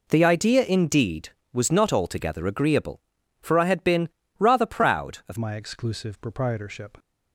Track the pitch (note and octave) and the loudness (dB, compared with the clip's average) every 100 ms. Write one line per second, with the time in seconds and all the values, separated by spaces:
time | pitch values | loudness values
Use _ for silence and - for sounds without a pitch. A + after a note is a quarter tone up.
0 | _ D#3 E3+ E3+ A3 C4 A#3 F#3 E3 D3+ | _ 4 4 4 4 2 4 2 4 2
1 | G#2 D#2+ - _ _ B2 A#2+ F3 A3 A#2 | 2 -2 -12 _ _ -4 0 2 2 0
2 | E2+ F#2 D#2+ D2+ F2+ G#2 D3+ C#3 - - | -2 -4 -6 -4 -6 -2 0 0 -2 -14
3 | _ _ _ _ - E3 F3 F#3 F3+ E3+ | _ _ _ _ 0 0 2 0 2 0
4 | E3+ _ _ _ G#3 B3+ A3+ - D#3 F2+ | -2 _ _ _ 2 4 0 0 0 0
5 | C#2+ - - - A2 G#2+ G#2 - A#2 G#2+ | -4 -14 -12 -8 -6 -8 -12 -8 -6 -6
6 | A2 G2 A#2+ - B2+ A2+ G2+ - G#2 - | -10 -10 -12 -4 -4 -4 -8 -14 -16 -18
7 | _ _ _ | _ _ _